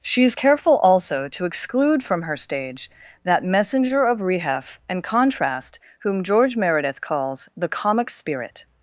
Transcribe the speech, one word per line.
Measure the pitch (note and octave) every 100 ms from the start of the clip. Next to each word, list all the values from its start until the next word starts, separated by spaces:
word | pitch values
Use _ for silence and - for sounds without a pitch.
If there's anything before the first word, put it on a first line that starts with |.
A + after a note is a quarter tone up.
She | - -
is | B3+
careful | - C4+ C#4+ E4+ C#4
also | F#3 F#3 - C#3 C#3
to | -
exclude | F3+ - - B3 D4 D#4
from | - F3
her | D#3+ D3
stage | - C#3 C3 C3 - _ - _
that | F3+ F3
messenger | F#3 F#3+ G3+ C4+ B3+ C4+
of | A#3+ A#3
rehef | F#3 F#3 D#3+ C3+ - - -
and | F#3
contrast | - A3+ C4+ - C3+ C3 - - _ _
whom | G#3 G3
George | F#3 G#3 C4
Meredith | A#3 F3+ D#3 C#3 -
calls | - D3+ C3+ C3+ - -
"the | E3+
comic | - G#3 A3 A#3
spirit." | - - C3+ A#2 - - _